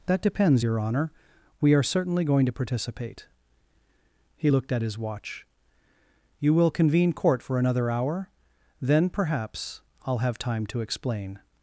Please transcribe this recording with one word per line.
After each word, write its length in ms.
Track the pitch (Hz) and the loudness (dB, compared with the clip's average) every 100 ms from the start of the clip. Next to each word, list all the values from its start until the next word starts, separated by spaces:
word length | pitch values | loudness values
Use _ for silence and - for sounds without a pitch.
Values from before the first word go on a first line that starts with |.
"That 160 | - 185 | 0 0
depends, 440 | 208 - 196 127 | 0 2 4 4
your 160 | 117 113 | 4 0
Honor. 340 | 107 123 160 _ _ _ _ _ | 0 -2 -2 _ _ _ _ _
We 140 | 147 | 4
are 80 | 147 | 4
certainly 420 | 135 185 180 175 | 2 -2 -2 -2
going 220 | 156 139 127 | 2 2 2
to 60 | |
participate." 720 | - 123 123 - - 117 - - _ _ _ _ _ _ _ _ _ _ _ | -2 -4 -4 -6 -8 -12 -12 -20 _ _ _ _ _ _ _ _ _ _ _
He 140 | 151 | 2
looked 240 | 135 - | 2 0
at 100 | 123 | -2
his 160 | 113 104 | -2 -4
watch. 480 | 110 104 - - - _ _ _ _ _ _ _ _ _ | -8 -8 -12 -16 -20 _ _ _ _ _ _ _ _ _
"You 160 | 147 | 0
will 160 | 160 170 | 4 2
convene 420 | - 156 160 175 | 4 2 4 2
court 300 | - 175 127 | 2 0 0
for 180 | - 127 | -2 0
another 320 | 127 123 120 | 2 0 0
hour? 380 | 117 131 175 190 _ _ _ _ _ | -2 -2 -4 -10 _ _ _ _ _
Then 260 | 127 151 175 | 0 2 2
perhaps 720 | - 160 143 110 - - - _ _ - | -2 -2 -2 -6 -10 -14 -16 _ _ -4
I'll 120 | 123 | -2
have 200 | 123 113 | -2 -2
time 280 | 123 113 107 | -4 -4 -4
to 120 | 123 | -6
explain." 580 | 110 - 131 110 95 95 _ _ | -6 -6 -6 -6 -8 -12 _ _